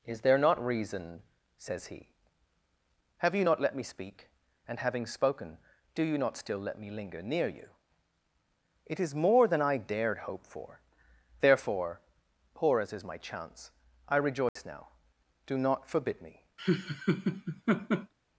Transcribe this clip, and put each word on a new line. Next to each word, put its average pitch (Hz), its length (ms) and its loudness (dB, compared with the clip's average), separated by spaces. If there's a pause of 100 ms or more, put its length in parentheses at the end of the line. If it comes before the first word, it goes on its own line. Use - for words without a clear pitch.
"Is 113 160 -8
there 131 180 6
not 147 240 4
reason?" 101 580 -4 (380)
says - 280 -6
he. - 220 -14 (1080)
"Have 175 180 2
you 202 100 2
not 165 160 4
let 135 160 0
me 127 80 -6
speak, - 460 -12 (360)
and 120 140 -8
having 123 260 -2
spoken, 110 520 -2 (360)
do 160 100 0
you 156 140 0
not 123 200 -2
still 101 220 -6
let 101 200 -6
me 104 100 -12
linger 98 320 -10
near 131 280 -2
you? - 180 -12 (1200)
It 156 140 -6
is 156 140 -2
more 208 320 6
than 165 160 2
I 143 140 2
dared 104 440 -2
hope - 260 -10
for! - 340 -14 (600)
Therefore, 101 580 4 (540)
poor 135 260 2
as 104 140 -4
is 98 100 -8
my 85 140 -10
chance, - 540 -12 (360)
I 143 100 2
rejoice 139 500 0
now. 76 220 -14 (580)
Do 135 100 -2
not 131 320 0
forbid 131 320 -2
me. 80 240 -20 (1900)